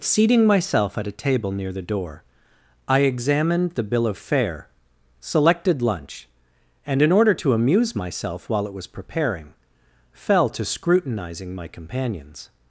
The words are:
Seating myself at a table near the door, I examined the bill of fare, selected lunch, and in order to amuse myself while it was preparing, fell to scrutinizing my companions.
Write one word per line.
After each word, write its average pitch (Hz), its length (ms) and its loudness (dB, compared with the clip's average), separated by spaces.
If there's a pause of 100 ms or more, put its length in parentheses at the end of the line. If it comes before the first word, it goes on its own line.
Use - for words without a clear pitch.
Seating 220 440 4
myself 170 500 2
at 107 100 -4
a 104 40 -4
table 120 400 -2
near 95 200 -4
the 92 100 -6
door, 90 420 -4 (640)
I 135 120 2
examined 147 760 0
the 117 80 0
bill 117 240 0
of 104 100 -2
fare, 98 500 -2 (520)
selected 160 600 2
lunch, 95 460 -4 (600)
and 139 140 0
in 156 100 4
order 214 240 4
to 139 180 0
amuse 156 420 2
myself 90 540 -6
while 104 160 0
it 101 80 -10
was 95 140 -10
preparing, 95 680 -6 (580)
fell 175 380 2
to - 160 -4
scrutinizing 98 880 -2
my 87 140 -8
companions. 85 840 -8 (180)